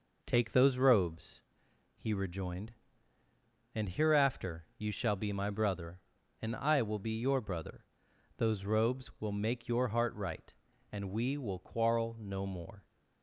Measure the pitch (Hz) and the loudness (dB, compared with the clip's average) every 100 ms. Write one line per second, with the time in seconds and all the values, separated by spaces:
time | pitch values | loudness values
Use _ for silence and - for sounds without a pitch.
0 | _ _ - 120 117 131 135 127 135 110 | _ _ 0 0 4 6 6 6 6 6
1 | 87 80 - - _ _ _ _ _ _ | 4 -2 -16 -20 _ _ _ _ _ _
2 | 110 101 95 92 90 87 110 - _ _ | -2 0 -2 -2 -4 -4 -8 -12 _ _
3 | _ _ _ _ _ _ _ 113 101 110 | _ _ _ _ _ _ _ -4 -2 0
4 | 156 151 139 - 92 82 - _ 107 - | 4 4 2 0 -6 -6 -12 _ -4 0
5 | 113 98 104 98 101 101 104 87 85 90 | 0 0 -2 -2 -2 0 0 0 -6 -10
6 | _ _ _ _ 113 117 147 151 107 107 | _ _ _ _ -6 -2 0 0 0 -2
7 | 107 113 123 135 101 87 80 - _ _ | -4 -2 0 0 -2 -4 -4 -12 _ _
8 | _ _ _ - 113 104 98 107 113 131 | _ _ _ -2 0 0 0 2 2 0
9 | - - 107 101 110 123 - 120 127 117 | -8 -8 -4 -2 -2 -2 -2 0 2 0
10 | 120 104 92 80 - _ _ _ _ 104 | 0 -2 -4 -4 -12 _ _ _ _ -6
11 | 98 104 123 143 120 92 - 117 113 117 | -4 -2 -2 -2 -4 -6 -6 0 2 2
12 | 113 113 101 98 98 92 85 95 _ _ | 0 -6 -4 -2 -2 -4 -8 -12 _ _
13 | _ _ | _ _